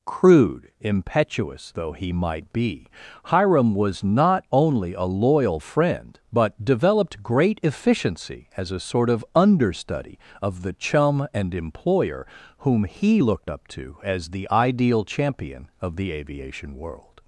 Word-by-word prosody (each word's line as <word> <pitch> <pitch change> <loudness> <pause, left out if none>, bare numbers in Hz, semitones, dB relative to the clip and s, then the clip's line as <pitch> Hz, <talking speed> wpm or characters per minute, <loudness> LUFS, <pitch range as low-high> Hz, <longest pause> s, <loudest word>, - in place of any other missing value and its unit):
Crude, 140 - +5
impetuous 105 - -3
though - - -7
he 90 -2 -8
might 85 -2 -5
be, 115 -2 -4 0.4
Hiram 165 - +4
was 100 -2 -2
not 145 - +3
only 130 - +2
a 95 -2 -5
loyal 115 - +2
friend, - - -2
but 110 -1 +1
developed 160 - +2
great 145 - +1
efficiency 155 - -1
as 95 -1 -6
a 95 - -5
sort 120 +6 -1
of 120 0 0
understudy 165 - +2 0.2
of 95 -3 -5
the 95 -2 -6
chum 145 -2 +1
and 100 -5 -4
employer 95 - -2 0.3
whom 120 -7 +1
he 210 - +2
looked 110 -7 0
up - - -10
to 65 0 -14
as 95 -4 -5
the 95 +1 -9
ideal 120 -2 +2
champion 90 - -5
of 90 -3 -7
the 95 -1 -5
aviation 70 -2 -11
world. - - -15
110 Hz, 140 wpm, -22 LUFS, 90-145 Hz, 0.4 s, Crude